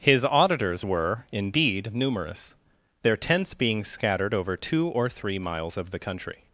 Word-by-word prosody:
His 135 -2 +6
auditors 140 - +3
were, 95 +4 -1
indeed, 105 0 +1
numerous, 120 - -3 0.5
their 110 -2 +4
tents 175 +7 +1
being 110 -4 +1
scattered 100 -2 -1
over 95 0 -1
two 160 - 0
or 125 -6 0
three 100 -4 -5
miles 85 -2 -5
of 95 -2 -6
the - - -7
country. 95 -3 -9
105 Hz, 155 wpm, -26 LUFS, 95-130 Hz, 0.5 s, His